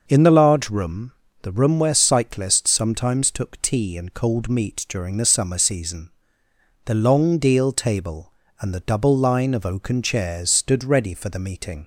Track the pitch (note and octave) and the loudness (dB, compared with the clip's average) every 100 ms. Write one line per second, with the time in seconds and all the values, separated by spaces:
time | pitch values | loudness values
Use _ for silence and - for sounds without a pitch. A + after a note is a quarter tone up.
0 | _ C#3+ E3 D#3+ D3+ D3+ A#2 G#2 F2 F2 | _ 6 8 8 6 4 0 -4 -4 -8
1 | B2 _ _ _ G2+ G2 C#3+ D#3+ D#3 D3 | -12 _ _ _ -8 0 2 2 2 2
2 | - B2+ A#2 - F#2 - - - A2 A2 | 2 2 0 -8 -2 0 0 0 0 -2
3 | B2 C3 C#3 - F#2+ - - C3 G2+ F2 | -2 0 -2 -4 -8 -6 -4 -2 -4 -6
4 | F2 - A#2+ A#2 A2+ B2 G2+ - - G2 | -10 -4 -2 -2 -2 -2 -2 -6 -10 -8
5 | F2+ G2+ G2+ - F2+ F2+ - F#2 E2 E2+ | -6 -2 0 0 -2 -2 -2 -2 -8 -10
6 | E2 _ _ _ _ _ _ _ - A2 | -14 _ _ _ _ _ _ _ -4 0
7 | A#2 C#3 E3 E3+ C#3 C3 C3 - B2 G2+ | 4 4 4 2 2 2 2 -2 -2 -4
8 | F2+ D#2 - _ _ _ G#2 F2+ - A2 | -6 -12 -16 _ _ _ -6 -6 -2 0
9 | C#3 C3+ C3 B2+ C3 B2 F2+ F#2+ - B2+ | 2 4 2 0 0 -2 -4 -6 -4 -4
10 | A2+ A#2 F2+ E2+ F2 - - C3 B2+ C#3 | -2 -4 -4 -6 -2 -2 2 0 2 0
11 | G#2 E2+ G#2 F#2+ F#2+ F#2 - D#2 | 0 -6 -8 -6 -8 -8 -10 -12